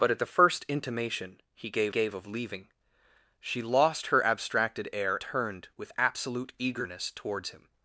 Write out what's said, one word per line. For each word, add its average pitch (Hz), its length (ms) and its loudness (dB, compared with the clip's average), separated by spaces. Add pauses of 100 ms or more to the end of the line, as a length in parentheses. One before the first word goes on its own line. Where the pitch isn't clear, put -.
But 120 80 4
at 117 80 2
the 120 80 -2
first - 420 4
intimation 117 720 -4 (120)
he - 160 -10
gave 107 260 0
gave 107 260 2
of 92 140 -8
leaving, 101 400 -8 (720)
she - 220 -6
lost 135 460 4
her 131 140 4
abstracted 110 720 0
air 98 300 0
turned 107 560 -4
with - 220 -10
absolute 127 600 -2
eagerness 123 560 -6
towards 101 360 -6
him. - 180 -20 (160)